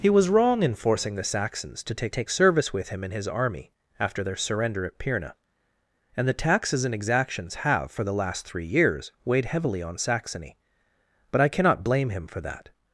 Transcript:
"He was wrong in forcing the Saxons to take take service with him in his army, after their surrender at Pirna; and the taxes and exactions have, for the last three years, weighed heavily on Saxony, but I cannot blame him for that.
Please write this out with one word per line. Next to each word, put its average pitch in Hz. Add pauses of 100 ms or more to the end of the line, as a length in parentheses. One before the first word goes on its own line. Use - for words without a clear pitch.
"He 196
was 196
wrong 233
in 131
forcing 107
the 95
Saxons -
to 120
take 113
take -
service 175
with 98
him 95
in 95
his 101
army, 98 (260)
after 101
their 95
surrender 107
at -
Pirna; 107 (800)
and 123
the 127
taxes 147
and 120
exactions 107
have, 98
for 110
the 98
last 95
three 85
years, 92 (140)
weighed 123
heavily 127
on 85
Saxony, - (760)
but 127
I 143
cannot 175
blame 127
him 90
for -
that. 73 (240)